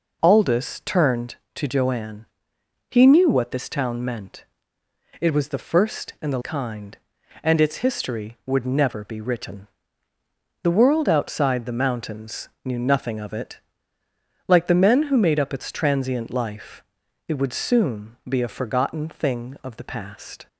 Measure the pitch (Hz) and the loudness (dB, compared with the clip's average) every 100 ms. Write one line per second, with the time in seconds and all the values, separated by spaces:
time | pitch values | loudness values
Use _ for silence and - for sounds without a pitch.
0 | _ _ 165 220 156 120 - - - 190 | _ _ 4 6 4 0 -2 -12 -2 2
1 | 147 120 120 - _ - 135 135 127 120 | 2 2 -4 -14 _ -6 -2 0 0 -2
2 | 110 107 113 _ _ _ _ _ _ 240 | -6 -12 -18 _ _ _ _ _ _ 6
3 | 262 302 359 135 117 127 - 147 127 120 | 8 8 6 4 0 -4 -4 -4 -2 -2
4 | 123 117 98 - _ _ _ _ _ _ | -4 -6 -10 -18 _ _ _ _ _ _
5 | _ - 170 147 135 131 - 170 214 - | _ -2 0 0 -2 -6 0 2 2 -4
6 | - _ 151 131 - 151 120 107 101 - | -14 _ -4 -4 -4 -4 -4 -8 -12 -16
7 | _ _ _ - 156 160 156 - 262 - | _ _ _ -4 0 2 2 2 -2 -2
8 | - 113 107 - - 131 120 139 135 104 | -6 -6 -8 -10 -2 0 0 0 0 -2
9 | 104 110 110 120 - 101 98 _ _ _ | -8 -8 -4 -4 -6 -14 -16 _ _ _
10 | _ _ _ _ _ _ 170 175 254 311 | _ _ _ _ _ _ 0 4 4 4
11 | 262 156 - - 139 127 120 117 131 120 | 2 0 0 -2 0 0 -4 -2 -2 -2
12 | - 107 110 - - _ 127 120 123 135 | -6 -12 -12 -14 -16 _ -6 -2 0 0
13 | - 110 104 110 - - _ _ _ _ | -2 -8 -6 -8 -10 -16 _ _ _ _
14 | _ _ _ _ - 180 - 180 190 262 | _ _ _ _ 2 2 4 4 6 4
15 | 294 269 185 151 139 135 - - 147 139 | 2 2 2 2 -2 -4 -8 -2 0 0
16 | 131 123 113 123 113 104 - - _ _ | 0 -4 -2 -4 -4 -8 -16 -20 _ _
17 | _ _ - 143 131 - - 240 165 107 | _ _ -8 -2 -2 -4 0 2 2 -2
18 | 110 - - 127 120 - 117 127 135 156 | -10 -14 -4 -2 -2 -4 -2 0 -2 -4
19 | 156 - 147 120 120 135 131 117 - 117 | -6 -2 -2 -2 -8 -10 -12 -12 -10 -10
20 | 101 101 - - - | -10 -14 -18 -18 -20